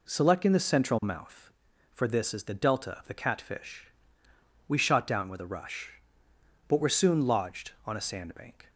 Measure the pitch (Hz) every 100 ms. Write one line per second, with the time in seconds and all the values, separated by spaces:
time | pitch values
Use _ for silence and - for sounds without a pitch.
0 | - - 156 180 202 190 - 139 131 113
1 | 104 82 - - - _ _ _ _ -
2 | 120 113 107 107 - 101 143 131 95 -
3 | - - 131 110 - - - - - _
4 | _ _ _ _ _ _ - 143 - 135
5 | - 107 95 92 90 90 - - - -
6 | _ _ _ _ _ _ _ 147 147 -
7 | 190 160 127 113 90 - - - - 107
8 | - 95 87 - 117 _ -